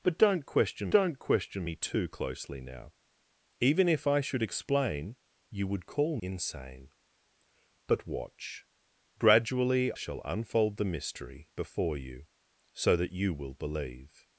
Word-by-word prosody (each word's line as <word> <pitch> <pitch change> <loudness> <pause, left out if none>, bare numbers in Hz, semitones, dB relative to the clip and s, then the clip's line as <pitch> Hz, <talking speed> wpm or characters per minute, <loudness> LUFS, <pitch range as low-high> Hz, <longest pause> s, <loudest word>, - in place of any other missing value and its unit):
But 180 -2 +2
don't 195 -9 +5
question - - 0
don't 185 -9 +4
question 95 -1 0
me 85 -1 -4
too - - -1
closely 65 +1 -7
now. 65 -1 -13 0.7
Even 155 +9 +5
if 160 -3 +2
I 145 0 +4
should 130 -3 -2
explain, 110 - -1 0.3
you 100 -3 -3
would 95 -3 -4
call 150 0 0
insane. 70 -9 -6 1.0
But - - +1
watch; - - -8 0.5
gradually 125 +2 +5
shall - - -7
unfold 110 -1 0
the 105 - 0
mystery 85 -7 -6
before 80 -3 -2
you, 65 +1 -11 0.5
so - - +4
that 90 +1 -2
you 95 0 -1
will 70 -3 -8
believe." 70 -2 -7
100 Hz, 135 wpm, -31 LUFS, -, 1.0 s, don't